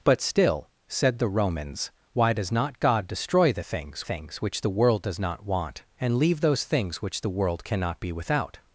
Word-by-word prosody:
But - - +5
still, - - +3 0.2
said 125 -3 +2
the 120 - +2
Romans, 90 -9 -2 0.2
why 115 -1 +4
does 105 -5 -3
not 115 +5 0
God 105 -5 +3
destroy 180 - +3
the - - -6
things 75 -4 -6
things 75 -1 -7
which - - -3
the 110 - +1
world 110 +2 +4
does 95 -5 -4
not 95 +1 -4
want, 90 -5 -3
and 120 -1 +1
leave 155 +2 +3
those 150 -5 +3
things 85 -2 -1
which 95 -4 -4
the 110 - -1
world 90 -3 -1
cannot 90 -5 -3
be 90 - -4
without? 85 0 -2
100 Hz, 200 wpm, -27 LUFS, 85-120 Hz, 0.2 s, But